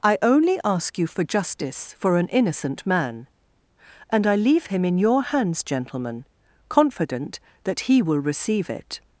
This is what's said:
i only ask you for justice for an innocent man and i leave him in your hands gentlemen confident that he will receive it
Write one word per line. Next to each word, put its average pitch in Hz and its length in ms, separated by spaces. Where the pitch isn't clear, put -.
i 208 200
only 311 400
ask 190 340
you 170 80
for 180 180
justice - 760
for 180 180
an 175 120
innocent 170 580
man 127 400
and 214 160
i 208 100
leave 262 320
him 185 160
in 180 140
your 226 240
hands 220 420
gentlemen 127 640
confident 160 680
that 185 160
he 262 200
will 156 180
receive 160 500
it - 320